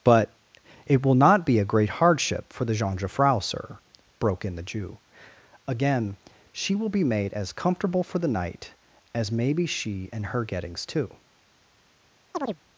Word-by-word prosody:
"But..." 115 -4 +6 0.5
"It 135 -1 +4
will 135 -1 +6
not 170 +8 +8
be 125 -7 +4
a 100 - +2
great 105 +2 +1
hardship 170 -4 +3
for 125 - -4
the 115 - 0
jongejuffrouw, 105 +4 +1
sir," - - -6 0.4
broke 100 -5 -1
in 95 -4 -5
the 85 - -9
Jew 95 0 -8 0.7
again, 130 -6 0 0.3
"she 195 - -2
will 215 +2 -1
be 200 -2 +1
made 105 - 0
as 100 -4 -6
comfortable 180 - 0
for 180 +1 -4
the 170 -2 -1
night 90 - -4 0.4
as 115 -2 -2
maybe 140 +9 0
she 95 -9 -4
and 105 -2 -6
her 120 -1 -2
gettings 90 -4 -7
too. - - -4
115 Hz, 155 wpm, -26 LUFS, 100-140 Hz, 0.7 s, not